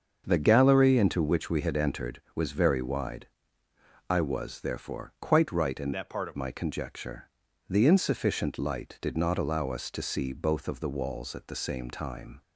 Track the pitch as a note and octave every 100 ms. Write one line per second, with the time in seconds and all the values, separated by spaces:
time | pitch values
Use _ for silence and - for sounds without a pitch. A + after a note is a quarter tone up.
0 | _ _ - F2 D2+ A2+ C3+ C3+ C3+ B2+
1 | G2+ F#2 D2+ E2+ - E2 D#2 D2+ D2 -
2 | B1 - _ - D2+ C#2+ E2+ C2+ B1 C2+
3 | B1 A1+ - _ _ _ _ _ _ _
4 | _ F2+ D2 B1+ A#1 - C#2+ B1 - A#1
5 | A1 _ - D#3 E3 E2+ D2+ C2 C#2+ F#2+
6 | - G#2+ F2+ C#2+ C2+ - E2 D2 B1+ -
7 | B1 A#1+ - _ _ _ _ G2 B2+ F#3
8 | - B2+ G#2+ - D#2 - D2 B1+ A1+ -
9 | D#2 D#2+ E2+ F2+ D2 D#2+ C2+ B1 - -
10 | - - C2 C#2 D#2 D#2 - C2+ D2+ C2+
11 | C2 A#1+ B1 - - C2+ - C2 B1 -
12 | C#2+ A#1+ A1+ A#1+ _